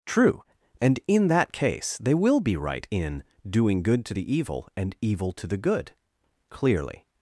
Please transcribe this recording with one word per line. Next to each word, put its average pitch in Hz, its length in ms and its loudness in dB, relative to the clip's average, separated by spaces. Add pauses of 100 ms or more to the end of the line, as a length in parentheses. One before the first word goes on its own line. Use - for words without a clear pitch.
True. - 380 2 (380)
And 131 260 4
in 208 200 4
that 165 240 2
case - 500 -2
they 120 120 2
will 226 260 4
be 123 160 0
right 71 340 -6
in 76 340 -4 (260)
doing 101 340 2
good 117 220 0
to 95 100 -10
the 95 180 -6
evil 104 440 -4
and 95 260 -4
evil 95 320 -2
to - 140 -12
the 98 100 -4
good? 185 340 -4 (580)
Clearly. 80 580 -2 (140)